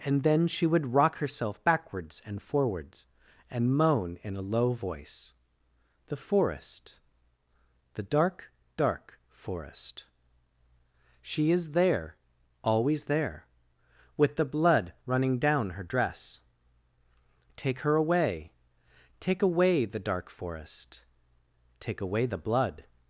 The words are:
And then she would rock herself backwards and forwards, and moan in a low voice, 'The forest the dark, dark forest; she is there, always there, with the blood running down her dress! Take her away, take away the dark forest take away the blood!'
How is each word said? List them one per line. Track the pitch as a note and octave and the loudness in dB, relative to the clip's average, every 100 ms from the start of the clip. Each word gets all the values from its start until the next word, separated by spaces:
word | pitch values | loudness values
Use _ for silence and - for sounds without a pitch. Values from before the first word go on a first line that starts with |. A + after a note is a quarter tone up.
And | C#3+ C#3 | 0 2
then | D3 D#3 E3+ | 4 4 2
she | - | 2
would | E3 E3 C3+ | 2 2 2
rock | C3 D#3+ - | 4 2 0
herself | C#3+ - A2 G#2 | -6 -4 -6 0
backwards | - E3 - F#2+ D#2+ - - | 0 0 -2 -10 -8 -12 -8
and | G2+ | -10
forwards, | - C#3+ C3 F2+ D2 - - _ _ - _ | -2 0 0 -2 -8 -18 -20 _ _ -20 _
and | B2 A#2+ C#3 | -2 2 4
moan | D#3+ C3+ F2+ F2 | 4 2 0 -8
in | G#2 G2 | -8 -6
a | |
low | F#2+ A2+ B2 | -2 2 2
voice, | A#2+ G2 D2+ C2+ - - _ _ _ _ _ _ _ _ | 0 -6 -6 -10 -10 -12 _ _ _ _ _ _ _ _
'The | C#3+ | -10
forest | - G3+ C3+ D2 - - - - _ _ _ _ _ _ _ _ _ - | 0 2 2 -2 -10 -14 -18 -20 _ _ _ _ _ _ _ _ _ -10
the | |
dark, | G2+ D3 F3 - - _ _ - | -2 2 0 -2 -20 _ _ -2
dark | C#3 - - - _ | 0 0 -12 -20 _
forest; | _ - F2+ C#2+ - - - - _ _ _ _ _ _ _ _ _ _ _ | _ -8 -8 -8 -14 -14 -16 -20 _ _ _ _ _ _ _ _ _ _ _
she | - - D3+ | -8 0 2
is | F3 E3 | 2 0
there, | D3+ F#3 A2 D#2+ - _ _ _ _ | 2 2 2 -4 -16 _ _ _ _
always | A2 A2 B2+ D3+ - | 0 2 2 0 0
there, | D3 C3 D2+ _ _ _ _ _ _ _ - | -2 -2 -6 _ _ _ _ _ _ _ 2
with | C#3+ - | 2 2
the | C#3+ | -2
blood | D3 E3+ C#3 E2+ - - | 2 4 4 2 -12 -2
running | B2+ C3 B2+ | 0 2 2
down | D3 D3+ G2+ | 2 2 0
her | F2+ | -4
dress! | F2 B2+ G#2 - - - _ _ _ _ _ _ _ _ _ _ _ | -4 0 0 -4 -12 -12 _ _ _ _ _ _ _ _ _ _ _
Take | - C3+ B2+ | -6 -4 -2
her | D3 | 2
away, | D3+ D#3 F3 C#3+ E2 D#2 _ _ _ _ _ _ _ | 2 4 2 2 -2 -10 _ _ _ _ _ _ _
take | - F#3 | -2 2
away | F#3+ E3 F#3 E3+ G#2+ | 2 4 4 4 0
the | G#2 | -4
dark | G2+ F#2 - | -2 -4 -6
forest | - F2 D#2+ D#2 - - - _ _ _ _ _ _ _ _ | -10 -10 -8 -12 -14 -16 -20 _ _ _ _ _ _ _ _
take | - G2+ | -8 -6
away | F#2+ G#2+ B2 | -2 -2 -2
the | F#2 | -4
blood!' | G#2+ A#2+ A2+ D2+ - _ | -2 0 -2 -6 -20 _